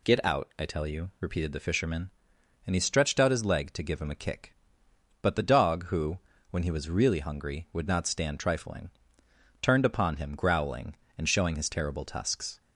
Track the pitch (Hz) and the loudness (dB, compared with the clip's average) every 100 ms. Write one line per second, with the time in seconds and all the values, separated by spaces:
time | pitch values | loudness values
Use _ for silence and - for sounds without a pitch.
0 | - 120 92 71 - - 78 80 76 76 | 4 2 4 -2 -4 -6 -4 -4 -4 -4
1 | 90 _ 85 - 78 71 - 80 82 82 | -8 _ -4 -2 -4 -4 -4 -2 -2 -4
2 | 92 _ _ _ _ _ - 92 - 139 | -6 _ _ _ _ _ -2 0 2 4
3 | 139 - 131 127 104 82 71 - 76 78 | 4 4 4 4 2 0 0 -8 -4 -4
4 | 76 73 - - - _ _ _ _ _ | -4 -4 -6 -8 -12 _ _ _ _ _
5 | _ _ 101 104 98 135 90 82 87 87 | _ _ 0 0 4 6 6 2 -2 -2
6 | 78 92 _ _ _ 90 85 80 76 90 | -2 -4 _ _ _ -2 -2 -2 0 2
7 | 127 82 76 73 73 73 - 85 76 90 | 4 2 -2 -6 -6 -8 -6 -6 0 0
8 | - - 78 73 90 80 82 82 82 _ | 0 -4 -4 -2 -2 -2 -4 -12 -14 _
9 | _ _ _ _ _ _ - 131 131 - | _ _ _ _ _ _ 4 4 4 2
10 | 87 76 73 73 90 82 73 62 - - | 0 0 -6 0 2 4 0 -4 -8 -14
11 | _ - 80 - 87 76 73 - 73 71 | _ -6 0 2 2 0 -2 -2 -2 -4
12 | - - - - - - _ | -8 -6 -6 -6 -8 -12 _